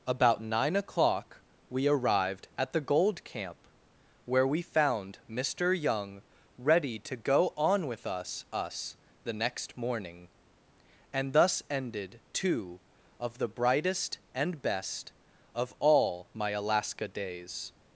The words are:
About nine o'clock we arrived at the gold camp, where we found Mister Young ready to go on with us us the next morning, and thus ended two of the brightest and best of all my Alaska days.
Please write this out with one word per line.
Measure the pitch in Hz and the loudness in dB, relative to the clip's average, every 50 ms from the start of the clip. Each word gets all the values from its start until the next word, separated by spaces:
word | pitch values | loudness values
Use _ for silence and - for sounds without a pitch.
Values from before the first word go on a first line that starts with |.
| _ | _
About | - 127 120 131 117 113 - | -4 2 4 6 4 4 4
nine | 113 110 110 113 127 151 175 | -2 0 0 0 2 2 0
o'clock | 202 196 - - 175 156 120 98 95 110 _ - - _ _ _ _ _ _ | -2 -2 -2 0 2 4 4 4 0 -4 _ -20 -20 _ _ _ _ _ _
we | 127 131 135 | -2 0 2
arrived | 143 147 135 120 117 104 98 92 95 98 92 - - - | 2 2 4 2 2 2 4 2 0 -4 -6 -12 -12 -4
at | - 131 - - | -4 -4 0 -2
the | 160 | -4
gold | 143 - 143 156 180 208 190 - _ | 0 2 4 4 4 2 0 -4 _
camp, | - - 123 98 90 82 _ _ - _ _ _ _ _ _ _ _ _ _ _ | -12 -8 -8 -8 -8 -10 _ _ -20 _ _ _ _ _ _ _ _ _ _ _
where | - 127 127 135 | 2 2 4 4
we | 135 143 175 170 | 4 2 0 -2
found | - - 156 151 143 123 107 95 95 98 - _ | 0 2 2 4 4 2 0 -4 -8 -14 -16 _
Mister | - 113 123 135 - - - 180 180 185 | -8 -6 -4 -4 -4 -4 -2 0 0 0
Young | 180 147 135 113 107 101 98 98 98 - _ _ _ _ _ _ | 2 0 0 0 0 -2 -6 -12 -16 -18 _ _ _ _ _ _
ready | - 123 139 160 175 156 131 113 | -4 4 4 4 4 4 0 -6
to | 107 _ - 135 | -6 _ -8 -10
go | 117 - - 135 151 180 - - | -4 0 4 4 4 4 2 0
on | - 151 170 202 202 170 | 0 2 2 2 2 0
with | 135 113 - - | -4 -6 -6 -4
us | 110 95 92 92 - - - - _ | -4 -4 -4 -6 -8 -10 -12 -12 _
us | - 104 87 87 - - - - - _ _ _ _ _ _ | -4 -4 -4 -4 -6 -10 -10 -10 -12 _ _ _ _ _ _
the | 117 110 | -6 -4
next | 104 113 123 - - - - - | -2 -2 -2 -2 -6 -12 -12 -8
morning, | 127 120 123 123 110 98 85 85 87 90 - _ _ _ _ _ _ _ _ _ _ _ _ _ _ _ _ - | -6 -4 -2 -2 -4 -6 -8 -12 -16 -20 -20 _ _ _ _ _ _ _ _ _ _ _ _ _ _ _ _ -4
and | 135 135 135 135 | -4 -4 2 4
thus | 151 170 185 - - - _ | 4 6 6 2 -4 -4 _
ended | 147 135 131 120 110 104 98 92 107 113 _ _ - | -4 -4 -4 -4 -6 -6 -8 -8 -12 -20 _ _ -6
two | - - 185 156 120 98 90 87 92 _ _ _ _ _ _ _ _ | -2 0 0 0 0 -2 -8 -12 -16 _ _ _ _ _ _ _ _
of | 120 120 - | -6 -6 -2
the | 127 127 | -2 -4
brightest | 110 104 120 120 123 131 147 151 185 190 - - - - - _ _ - | -4 0 0 2 2 2 2 0 -2 -2 -2 -6 -6 -8 -12 _ _ -4
and | 127 147 175 175 139 | -2 -2 -2 -2 -2
best | - 120 101 95 95 - - - - - _ _ _ _ _ _ _ _ _ | -2 -2 -2 -2 -4 -8 -10 -10 -12 -16 _ _ _ _ _ _ _ _ _
of | 117 127 123 - | -4 -4 -4 -4
all | _ 143 151 156 139 117 98 87 90 90 _ _ | _ 4 4 6 6 4 2 -2 -6 -12 _ _
my | 110 104 104 | -4 -2 -2
Alaska | 104 104 104 107 107 107 107 - - - 110 | 0 -2 0 2 2 2 0 -2 -6 -6 -6
days. | 98 95 104 98 92 90 87 87 90 - - - - _ _ _ _ _ | -6 -4 -6 -6 -4 -6 -8 -10 -12 -12 -12 -12 -14 _ _ _ _ _